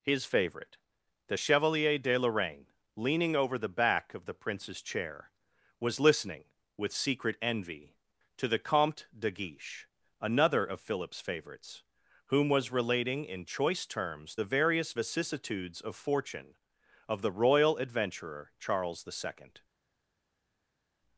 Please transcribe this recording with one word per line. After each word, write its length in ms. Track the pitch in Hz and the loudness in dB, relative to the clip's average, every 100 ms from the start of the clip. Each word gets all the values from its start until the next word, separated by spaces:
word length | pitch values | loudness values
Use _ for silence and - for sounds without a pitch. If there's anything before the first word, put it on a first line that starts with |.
His 220 | - 139 | 0 0
favorite, 520 | - 117 90 - - - _ _ _ _ - | 2 2 2 -4 -18 -20 _ _ _ _ -4
the 100 | 98 | -4
Chevalier 600 | - 147 156 156 151 147 | 4 4 4 2 2 2
de 180 | 127 127 | 2 2
Lorraine, 520 | 123 107 90 71 - _ _ - | 4 2 0 -4 -20 _ _ -4
leaning 400 | 120 165 165 151 | 0 0 2 2
over 220 | 131 123 | 2 0
the 100 | 104 | -4
back 460 | 90 117 90 - | 2 4 4 -2
of 100 | 95 | -12
the 100 | 85 | -12
prince's 480 | 90 117 101 - 90 | -8 -6 -6 -8 -10
chair, 500 | - 107 82 73 - _ _ _ _ _ | -6 -4 -4 -8 -18 _ _ _ _ _
was 220 | 120 113 | -4 6
listening, 460 | 151 147 101 76 - _ _ - | 6 6 -2 -10 -14 _ _ -6
with 160 | 104 | -4
secret 420 | - - 131 113 107 | -2 -2 0 -2 -2
envy, 560 | 117 117 87 78 73 _ _ _ _ - | -2 -2 -4 -12 -14 _ _ _ _ -6
to 100 | 123 | 0
the 120 | 110 | 0
Comte 480 | - 151 151 - - 113 | 2 4 4 0 -18 -4
de 120 | 107 | -4
Guiche, 600 | 92 92 69 - - - _ _ _ | -2 -8 -8 -14 -14 -16 _ _ _
another 420 | 110 120 160 131 | 0 4 4 4
of 160 | 98 95 | 0 -6
Philip's 400 | - 101 82 - | -4 -4 -4 -8
favorites, 640 | - 85 73 67 - - _ _ _ _ _ | -8 -8 -8 -18 -16 -18 _ _ _ _ _
whom 200 | 139 147 | 2 4
was 240 | 139 123 | 2 2
relating 540 | 127 117 123 120 139 151 | -2 2 0 0 -4 -6
in 180 | 92 | -10
choice 420 | 85 - 147 185 - | -8 0 0 0 -4
terms 500 | - 90 78 76 | -4 -4 -6 -10
the 120 | - | -6
various 480 | 101 135 160 165 156 | -2 2 2 2 -2
vicissitudes 920 | 120 - - 165 147 - 101 90 85 | -4 -2 -2 -4 -6 -4 -4 -4 -8
of 140 | 110 | -10
fortune 600 | - - 143 - 78 69 _ _ _ _ _ - | -8 -2 -2 -2 -12 -14 _ _ _ _ _ -6
of 140 | 107 | -2
the 100 | 104 | 0
royal 440 | 92 120 143 151 127 | 4 6 8 6 2
adventurer 760 | 131 117 101 - 82 73 73 _ | -2 0 -2 -4 -10 -10 -12 _
Charles 460 | - 98 87 82 | -2 0 0 -6
the 80 | - | -10
Second. 480 | - 85 - 67 - _ _ _ _ _ _ _ _ _ _ _ _ _ _ _ | -8 -8 -10 -20 -20 _ _ _ _ _ _ _ _ _ _ _ _ _ _ _